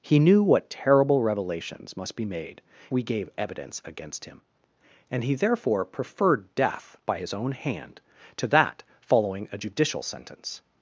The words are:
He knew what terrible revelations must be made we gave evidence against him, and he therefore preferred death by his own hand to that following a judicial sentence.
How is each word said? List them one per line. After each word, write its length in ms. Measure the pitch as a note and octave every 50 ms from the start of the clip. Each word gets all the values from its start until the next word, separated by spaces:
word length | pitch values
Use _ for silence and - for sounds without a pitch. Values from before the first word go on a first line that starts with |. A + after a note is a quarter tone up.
He 160 | _ - D3+
knew 260 | D3 D3+ E3+ G3 G#3 G#3
what 260 | F#3+ C#3 F#2+ - _
terrible 520 | - - - C3+ C#3 C#3 C#3 C#3 C#3+ C3+
revelations 720 | A#2 A2 G#2+ G2+ F#2+ F2+ E2+ E2+ - - - - - - -
must 200 | F#2+ F#2 F#2 -
be 100 | - A2
made 360 | G#2 F#2 E2 D#2 - - - _ _ _ - - -
we 120 | C3+ B2+
gave 280 | A#2 A2 A#2 G#2+ F#2+ - _
evidence 440 | - G#2 - - - C#2 - - -
against 440 | _ - E2+ - D#2+ D2+ - - -
him, 160 | - C#2 - _ _ _ _ _ _ _ _ _ _ _ _ _ _
and 140 | C3 B2+
he 120 | A#2 C3+ C#3
therefore 520 | C3 G3 A3 A#3+ A3+ - B2+ G#2+ G2 F#2
preferred 680 | - - - B2 - _ - G3+ F#3 D3 A2 F#2+ _ _
death 440 | - C3+ G#2 - - - - - _ _
by 100 | - G2
his 160 | F2 F#2 F2
own 200 | G2+ G2+ A#2 C3+
hand 480 | C3+ - - D3+ F3+ D#3 B2 - - - _ _ _ _ - - _
to 100 | - - A2
that 340 | C#3+ D#3 D3 - - - - _ _ _
following 480 | _ _ C#3 A#2 G#2+ G2+ F#2+ G2 G#2 -
a 80 | -
judicial 460 | G#2 G#2+ G#2 G2+ D3 D3+ - - C#2+
sentence. 600 | - - - B1 B1 - - _ - - - - _ _ _ _